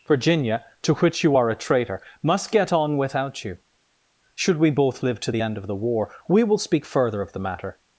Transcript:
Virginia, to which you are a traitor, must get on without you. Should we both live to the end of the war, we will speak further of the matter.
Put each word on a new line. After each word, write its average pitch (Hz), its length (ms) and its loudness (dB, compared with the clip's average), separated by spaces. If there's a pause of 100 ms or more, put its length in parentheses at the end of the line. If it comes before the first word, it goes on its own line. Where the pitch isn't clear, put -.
Virginia, 143 580 0 (160)
to 156 140 0
which - 280 0
you 143 140 4
are 120 140 4
a 110 60 0
traitor, 120 460 -2 (220)
must 180 300 0
get 196 180 2
on 151 240 0
without 139 480 -4
you. 90 140 -10 (760)
Should - 220 0
we 156 160 4
both 135 320 0
live 123 180 -2
to 123 100 -4
the 113 120 0
end 110 160 -2
of 98 120 -6
the 101 80 0
war, 110 360 -2 (140)
we 208 160 4
will 208 160 2
speak - 260 -2
further 113 360 -2
of 95 100 -6
the - 80 -10
matter. 95 400 -8 (200)